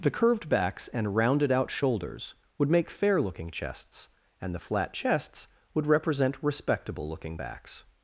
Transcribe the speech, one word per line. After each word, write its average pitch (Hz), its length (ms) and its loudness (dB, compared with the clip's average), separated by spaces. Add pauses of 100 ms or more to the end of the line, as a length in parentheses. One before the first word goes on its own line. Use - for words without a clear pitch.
The 147 80 2
curved 226 400 2
backs 98 380 0
and 107 280 -2
rounded 127 360 4
out 127 180 2
shoulders 107 640 -2 (240)
would 143 140 4
make 170 180 4
fair 202 320 2
looking 90 300 -4
chests, - 580 -10 (320)
and 90 140 -4
the - 20 -6
flat 98 360 -2
chests - 560 -4 (260)
would 151 100 0
represent 147 560 2
respectable 110 680 -2
looking 80 300 -8
backs. - 480 -12 (200)